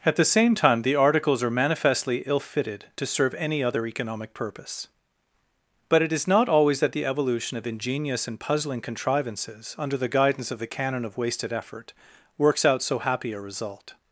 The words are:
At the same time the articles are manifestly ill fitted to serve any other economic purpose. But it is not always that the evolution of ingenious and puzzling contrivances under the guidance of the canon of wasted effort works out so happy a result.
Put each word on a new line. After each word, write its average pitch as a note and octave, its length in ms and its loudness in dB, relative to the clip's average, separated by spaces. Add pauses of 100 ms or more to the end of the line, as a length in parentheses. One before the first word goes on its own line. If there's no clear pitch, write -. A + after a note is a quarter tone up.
At D#3 120 2
the E3 100 4
same A3+ 300 4
time A#2+ 260 4
the C3 140 0
articles C#3+ 480 4
are A#2+ 80 0
manifestly C3 720 0
ill C#3+ 140 0
fitted A2 460 -6 (100)
to C#3 100 -6
serve C3 280 0
any D#3 280 -4
other A#2+ 240 -2
economic A2+ 460 -8
purpose. - 560 -10 (1000)
But D#3+ 120 6
it D#3+ 100 0
is D#3 160 -2
not G#3+ 200 4
always D3 320 4
that C#3 140 2
the D3 100 -4
evolution C3 540 -2
of A2+ 100 -6
ingenious B2+ 580 -4
and A2+ 140 -8
puzzling D3 400 -2
contrivances A2+ 1000 -4
under C#3 200 -4
the B2 100 -2
guidance C3+ 440 2
of A2 80 -8
the A2+ 80 -4
canon C3+ 380 -4
of G#2 140 -8
wasted A#2 340 -4
effort A2+ 400 -10 (440)
works D3 280 4
out C3+ 180 4
so B2 180 -2
happy B2+ 320 -2
a G2+ 80 -6
result. G2+ 540 -10 (180)